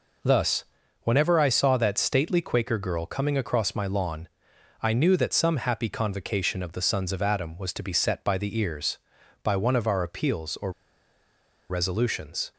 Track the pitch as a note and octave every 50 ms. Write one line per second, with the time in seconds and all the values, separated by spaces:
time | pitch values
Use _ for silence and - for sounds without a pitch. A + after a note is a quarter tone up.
0 | _ _ _ _ _ B2+ C3+ A2+ E2+ - - - - _ _ _ _ _ _ _
1 | _ A2+ A#2+ C#3 D3+ D#3+ F3 E3 D3 C#3 - - - C3+ C3 A#2+ A#2 G#2 G2 -
2 | - - - C3+ D3+ - F3 F3 - - - B2 A#2 - A#2+ G#2 F#2+ F#2 F2 E2
3 | E2 - - - C#3 D3 C#3+ C#3 A#2+ - - A#2 G#2 - - G#2+ G2+ F#2+ G2 G2+
4 | F#2 E2+ D#2+ D#2 E2 - _ _ _ _ _ _ _ _ _ _ - A2 A2+ B2
5 | D3+ F3+ F#3+ D3 C3 - - - - E3+ E3 B2 - B2 A#2 - A#2+ G#2+ - -
6 | A2+ G#2 F#2 G2 - - A2 G2 F#2 - - F#2+ F#2 F2 - F#2+ - - - G2
7 | F#2+ F2 F#2+ F2+ G2 G2+ G#2 F#2+ F2 D#2+ E2 F2 G2 F#2 - - F2+ F#2+ F2+ -
8 | - - G2 - _ G2+ F#2+ F#2+ G2+ G#2 - A2+ G#2+ F2 D#2 D2+ - - - _
9 | _ _ _ _ - - _ _ _ G#2+ G2+ G2 G2+ A#2+ C3 B2 G#2 A2 G2+ F#2+
10 | F2 E2+ - - - D3 G#2+ E2 D#2 D#2+ - - - F#2+ F2+ _ _ _ _ _
11 | _ _ _ _ _ _ _ _ _ _ _ _ _ - F2+ F2 F2 F#2+ F2+ G#2
12 | A#2+ A2 - - D#2+ D2 D2 - - - _